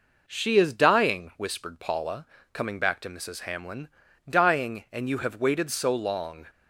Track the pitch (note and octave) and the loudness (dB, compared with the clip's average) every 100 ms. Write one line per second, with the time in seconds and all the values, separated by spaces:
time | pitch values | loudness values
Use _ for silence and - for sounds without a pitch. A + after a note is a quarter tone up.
0 | _ _ _ - A3 A3 E3+ A2+ D3 G#3+ | _ _ _ -6 4 6 6 6 6 6
1 | F#3 F#2+ E2+ - G2 - E2+ E2 - E2 | 4 0 -8 -8 -6 -6 -10 -10 -4 -2
2 | D#2+ G#2+ E3 - _ - A2+ G2 F#2+ F2 | -2 -8 -12 -20 _ -6 -6 0 0 0
3 | F#2+ F2 - E2+ - F2 F2 A2 D3+ _ | -8 -10 -12 -10 -8 -8 -8 -12 -14 _
4 | _ _ - E3+ F3+ D#3 A#2+ A2 _ A#2+ | _ _ -2 2 4 2 -2 -8 _ -8
5 | B2+ C3+ B2 G#2+ C3 D3 D#3 - C3 B2 | -4 -2 -4 0 0 2 -2 -2 0 0
6 | G#2 G2 E2 D#2+ D#2+ _ | -2 -2 -6 -10 -20 _